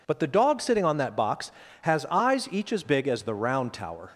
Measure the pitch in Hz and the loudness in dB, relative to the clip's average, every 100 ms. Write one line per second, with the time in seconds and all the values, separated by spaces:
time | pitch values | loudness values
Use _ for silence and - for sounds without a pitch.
0 | - 151 151 185 269 285 - 220 170 147 | -4 -2 2 4 4 2 0 2 2 2
1 | 127 113 107 - - - - - 165 160 | -2 0 0 -2 -8 -16 -20 -4 0 0
2 | 139 180 247 269 - 190 208 214 147 139 | 2 2 2 0 -2 -6 -2 -4 0 0
3 | 135 117 107 104 117 135 123 - 90 82 | 2 -2 -2 -2 0 0 -2 -6 -10 -10
4 | 92 | -14